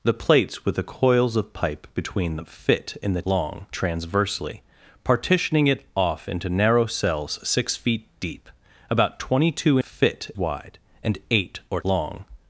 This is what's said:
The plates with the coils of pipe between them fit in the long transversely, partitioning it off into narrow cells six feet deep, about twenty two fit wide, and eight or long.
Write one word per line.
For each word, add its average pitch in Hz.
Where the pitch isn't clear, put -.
The 117
plates -
with 95
the 110
coils 123
of 110
pipe 76
between 85
them 80
fit -
in 101
the 90
long 92
transversely, 85
partitioning 151
it -
off 87
into 90
narrow 110
cells 78
six -
feet 117
deep, -
about 107
twenty 151
two 147
fit -
wide, 78
and 104
eight 104
or 90
long. 90